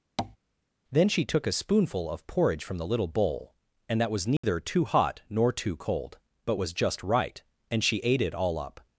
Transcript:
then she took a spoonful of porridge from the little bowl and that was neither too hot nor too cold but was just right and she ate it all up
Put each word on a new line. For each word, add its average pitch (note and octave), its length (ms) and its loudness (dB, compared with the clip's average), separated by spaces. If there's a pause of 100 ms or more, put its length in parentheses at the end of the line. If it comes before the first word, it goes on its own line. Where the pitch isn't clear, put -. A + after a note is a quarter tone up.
(920)
then E3+ 180 6
she D#3+ 160 2
took - 220 0
a F#2+ 60 0
spoonful G2+ 560 0
of D#2+ 200 -6
porridge F2+ 340 2
from F#2+ 140 -6
the E2 100 -4
little G#2 220 0
bowl D#2 480 -2 (320)
and A2+ 120 2
that A2+ 100 0
was G2 160 -2
neither A2 340 0
too F3 240 0
hot G2 440 0
nor A2+ 220 2
too F#2+ 240 -4
cold C#2+ 440 -4 (260)
but A2 120 0
was F2+ 180 -4
just - 300 -2
right G2+ 400 -2 (280)
and A2+ 120 0
she - 160 0
ate B2 220 0
it F2+ 140 0
all F2 240 0
up C#2 220 -10 (180)